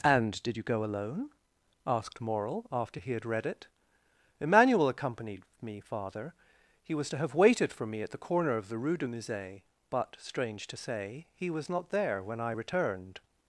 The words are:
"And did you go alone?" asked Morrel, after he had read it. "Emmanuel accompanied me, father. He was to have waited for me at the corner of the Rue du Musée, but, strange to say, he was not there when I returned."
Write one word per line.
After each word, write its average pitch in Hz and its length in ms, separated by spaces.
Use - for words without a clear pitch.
"And 120 380
did 113 160
you 113 60
go 113 200
alone?" 110 460
asked 117 360
Morrel, 113 500
after 120 300
he 135 100
had 113 140
read 113 200
it. - 220
"Emmanuel 202 480
accompanied 113 540
me, 104 220
father. 107 520
He - 120
was 147 160
to 151 80
have 139 160
waited 196 400
for 120 120
me 107 160
at - 100
the - 60
corner 170 380
of 104 140
the 113 80
Rue 147 180
du 147 120
Musée, 104 580
but, 127 300
strange 110 480
to - 100
say, 113 560
he 180 160
was 156 180
not 180 220
there 151 320
when 110 180
I 117 120
returned." 110 720